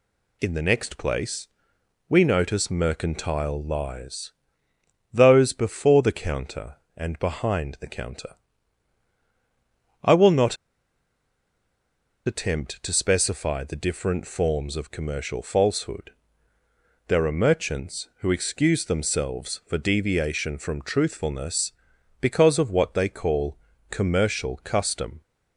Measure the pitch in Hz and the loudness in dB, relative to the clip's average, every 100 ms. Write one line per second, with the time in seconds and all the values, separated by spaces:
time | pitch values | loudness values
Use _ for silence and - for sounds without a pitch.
0 | _ _ _ _ 104 80 85 117 - - | _ _ _ _ -2 0 0 0 -2 -6
1 | 73 62 117 - - _ _ _ _ _ | -2 -2 -4 -10 -14 _ _ _ _ _
2 | _ 165 170 92 90 101 - 87 82 80 | _ 4 6 4 2 -2 -2 0 0 0
3 | 82 78 - 76 73 73 76 76 69 64 | -4 -4 -4 -2 -2 -6 -4 -4 -6 -10
4 | 65 - - _ _ _ _ _ _ _ | -14 -14 -16 _ _ _ _ _ _ _
5 | _ 113 131 131 127 - 113 - 147 143 | _ 8 10 10 6 0 -6 2 6 6
6 | 123 - 90 69 64 - 57 - _ - | 6 0 -4 -4 -6 -10 -12 -16 _ -8
7 | 82 78 92 - 117 95 71 - - - | -8 -4 -4 -2 -2 -2 -4 -10 -12 -10
8 | 60 64 - - _ _ _ _ _ _ | -10 -12 -16 -18 _ _ _ _ _ _
9 | _ _ _ _ _ _ _ _ _ _ | _ _ _ _ _ _ _ _ _ _
10 | - 170 196 147 120 - _ _ _ _ | 4 6 8 6 2 0 _ _ _ _
11 | _ _ _ _ _ _ _ _ _ _ | _ _ _ _ _ _ _ _ _ _
12 | _ _ - - - 78 69 - - 87 | _ _ -6 -4 -2 -2 -4 -12 -4 -2
13 | - 95 - 90 82 69 67 73 90 - | 2 0 0 -2 -4 -4 -8 -4 -4 -2
14 | 95 90 - - 82 76 71 76 71 - | -2 -2 -6 -2 0 0 -4 -8 -10 -8
15 | 76 71 - 62 - 98 101 - - - | -6 -6 -6 -10 -2 2 2 0 -10 -12
16 | - _ _ _ _ _ _ _ _ _ | -14 _ _ _ _ _ _ _ _ _
17 | - 90 80 78 120 160 - 69 67 - | 0 2 2 2 2 2 -2 -6 -8 -12
18 | - _ 95 90 - - 156 160 - 80 | -14 _ 0 0 -2 0 2 2 0 -2
19 | - 85 69 64 67 - _ 85 85 104 | -2 -2 -4 -6 -10 -14 _ -4 0 0
20 | 101 87 76 - 78 71 - 73 - 135 | 0 0 0 -4 -6 -6 -6 -8 -2 -2
21 | 156 - 78 67 73 - - _ _ _ | -2 -2 -6 -6 -6 -6 -6 _ _ _
22 | _ _ 127 - 160 151 135 90 - 92 | _ _ -4 4 4 4 0 2 2 0
23 | 101 - 87 73 71 - _ _ _ - | -2 -2 -2 0 -2 -8 _ _ _ -4
24 | 95 90 104 - 65 65 - 101 - - | 0 2 2 0 -6 -8 -2 -2 -2 -6
25 | 58 78 _ _ _ | -10 -12 _ _ _